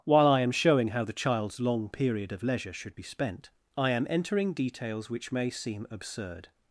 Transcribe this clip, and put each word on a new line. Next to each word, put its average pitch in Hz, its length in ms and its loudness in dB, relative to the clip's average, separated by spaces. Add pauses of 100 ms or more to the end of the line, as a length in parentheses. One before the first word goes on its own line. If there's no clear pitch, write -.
While 151 240 8
I 139 140 6
am 123 100 2
showing 127 380 4
how 117 160 -2
the 110 80 -8
child's 110 460 -2
long 120 300 0
period 110 420 -2
of 101 120 -8
leisure 117 300 -2
should - 240 -12
be 92 80 -14
spent, - 460 -6 (280)
I 131 140 2
am 120 180 2
entering 190 440 0
details 117 560 -4
which 113 240 -6
may 123 180 -2
seem 107 400 -8
absurd. 92 580 -10 (220)